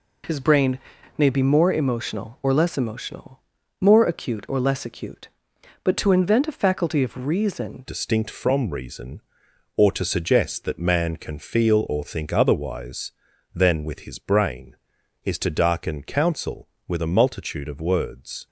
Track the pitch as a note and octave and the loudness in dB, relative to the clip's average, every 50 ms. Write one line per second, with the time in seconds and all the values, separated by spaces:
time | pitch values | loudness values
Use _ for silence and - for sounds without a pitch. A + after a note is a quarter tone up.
0 | _ _ _ _ - - D#3+ C#3 C3 D#3 D3+ C#3+ C#3 C3 B2+ B2+ - - - _ | _ _ _ _ -8 -6 -6 -2 2 4 4 6 4 2 0 -4 -8 -20 -20 _
1 | - - _ - D3 C#3 A#2+ C3+ C3 C3+ C#3+ D3+ E3+ F#3 - A#2 C#3 C3 A#2+ A#2 | -20 -14 _ 2 2 2 4 2 2 4 4 4 4 4 2 2 0 0 -2 -2
2 | - - - G#2+ G#2 A2+ A#2 _ - C3+ C3+ D3 E3 E3+ - D3 B2 A2+ G#2+ B2 | -4 -6 -6 -6 -8 -8 -12 _ -2 0 2 2 2 0 0 -2 -4 -2 -4 -8
3 | - - - - - - B2+ _ _ _ _ _ _ _ _ _ F#3 G3 G#3+ A3+ | -10 -12 -12 -12 -14 -18 -20 _ _ _ _ _ _ _ _ _ 4 6 6 6
4 | A#3 - - - - - A2+ G#2+ - - C3+ C3 B2+ C3+ C3+ - - A#2+ - - | 6 2 0 -4 -4 -4 -4 -4 -4 -4 -2 0 0 0 0 -2 -6 -10 -10 -8
5 | - - - _ - - _ _ _ _ _ _ - - - _ _ F#3 F#3 - | -10 -10 -10 _ -20 -20 _ _ _ _ _ _ -20 -20 -20 _ _ -2 -2 2
6 | - G3+ F#3 F3+ F#3 F3 G#3 B3 D4 - - _ - F#3+ F#3 - F3 D#3 - D3 | 2 4 4 4 4 4 2 2 2 0 -2 _ 0 0 0 0 -2 0 0 0
7 | C3 A#2+ - C3 B2+ C#3 E3 G3 G#3+ G3+ - - A2+ G2 A2 - B2+ - - - | 0 0 -4 -6 -4 -2 -2 0 0 -2 -2 -4 -8 -8 -8 -14 -12 -12 -10 -10
8 | - - A2+ A2 G#2+ - - - - C3 C3 C#3+ C3 F#2 D2 C2 B1+ B1+ - - | -2 0 0 0 0 -4 -8 -2 0 0 2 2 0 -2 -4 -6 -8 -8 -10 -12
9 | A#1+ B1+ C#2+ G#2 _ _ _ _ _ _ _ _ _ _ _ - G#2 G2 - - | -10 -12 -12 -14 _ _ _ _ _ _ _ _ _ _ _ 4 4 4 4 0
10 | F#2 - - F#2 E2 - B2+ A#2+ F2+ - - - _ - - - E2+ F2+ F2+ E2+ | -4 -2 -2 -2 2 4 2 2 2 0 -6 -8 _ -6 -4 -2 0 2 2 2
11 | E2+ E2 D#2+ - - - D2+ D2 - - - A#2 A#2 A2 G#2+ G#2+ - - D2+ D2 | 2 0 -2 -4 -8 -10 -10 -10 -12 -2 0 2 4 4 4 2 2 0 -4 -4
12 | D2 - - D#2+ D#2 - F2 G2+ C3+ C#3 G#2+ D2+ C#2+ C2+ A#1 B1 B1 B1 B1 - | -4 -4 -6 -6 -4 -2 0 2 4 4 2 0 0 -6 -8 -8 -10 -12 -12 -12
13 | - - _ _ _ _ _ _ _ _ _ E2+ F#2 F2+ E2 D#2 D2+ D#2 D2 - | -14 -14 _ _ _ _ _ _ _ _ _ 4 4 4 4 2 -2 -6 -8 -8
14 | - - B1 - _ - G2 G#2+ G2+ D#2 B1 B1 C2 C2 - _ _ _ _ _ | -10 -14 -14 -14 _ 0 2 2 2 0 -4 -8 -14 -18 -20 _ _ _ _ _
15 | _ _ _ _ _ G2 F2 - - F2+ D2+ - E2+ E2+ E2+ E2 - E2+ D#2 D2 | _ _ _ _ _ -6 -4 -2 -4 -2 0 2 2 2 2 0 -2 -6 -6 -6
16 | C#2 - - C#3 D#3 F3 D#3 - - - A#1 G#1+ - _ _ _ _ - F2 D#2+ | -8 -4 -2 0 0 0 -2 -2 -6 -8 -8 -8 -14 _ _ _ _ -6 -4 -2
17 | E2 D#2+ F2 G#2+ B2 C3 - - - - - D2 C#2 C#2+ C#2+ C#2+ D#2+ E2+ F#2 F2 | -2 2 4 4 4 2 2 -8 -12 -10 -10 -8 -8 -8 -8 -4 -2 0 0 0
18 | C#2 A#1 A#1 B1+ _ - - - - _ | 0 -4 -8 -16 _ -16 -16 -16 -14 _